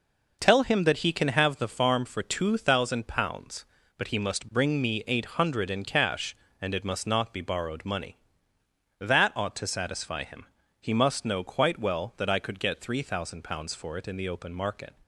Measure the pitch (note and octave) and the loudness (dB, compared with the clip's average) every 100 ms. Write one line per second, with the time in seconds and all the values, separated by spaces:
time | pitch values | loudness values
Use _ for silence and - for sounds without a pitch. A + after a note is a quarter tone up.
0 | _ _ _ _ - B3 B3+ G#3+ D#3+ D3 | _ _ _ _ 6 6 6 4 4 4
1 | E3+ - D3 B2+ D3+ C3+ A#2 - B2+ B2+ | 0 2 2 4 4 2 -6 2 4 4
2 | B2 - - - F#3+ A3 - B2+ B2 A#2+ | 0 -6 -4 0 0 2 4 4 4 -2
3 | A2+ - F#2+ - - - - _ _ _ | -2 -2 -2 -4 -12 -16 -16 _ _ _
4 | - G#2+ G2+ - - A#2 C#3+ D3 B2 A2 | -2 0 0 -2 -2 0 2 2 0 -2
5 | - B2 - - E3+ B2 F#2 G2 G2 D3+ | -2 -2 -2 -2 0 0 -2 -2 0 2
6 | A2 A#1+ - - _ _ F#2+ F#2+ G2 F#2 | 2 -2 -8 -10 _ _ -4 -2 -2 -4
7 | - A2 A2+ F#2+ F2 F2+ E2 D#2+ G2+ G2 | 0 0 0 -6 -4 -4 -4 -6 -4 -4
8 | D2 - _ _ _ _ _ _ _ _ | -6 -16 _ _ _ _ _ _ _ _
9 | G#2 C#3 G#3 - G2+ - G2+ G#2 F2+ - | 2 4 4 0 -4 -4 -6 -4 -6 -6
10 | - D#2+ C2+ - - _ _ _ - A2+ | -6 -8 -8 -12 -20 _ _ _ -2 2
11 | C3+ - A#2 F#2+ F#2 - D3+ E3+ G#2 E2+ | 2 2 -2 -4 -4 0 0 2 -2 -2
12 | G2 - G2 G2 - F#2+ G#2 - - B2+ | -4 -4 0 0 -2 -4 -4 -4 -4 -6
13 | C#3 F#2 E2+ E2+ - D#2 D#2 - D#2+ E2+ | -4 -6 -6 -10 -8 -8 -6 -8 -8 -8
14 | G2+ F#2+ F#2 F2 F2 F2 G2+ - - - | -6 -6 -6 -6 -8 -4 -4 -4 -16 -16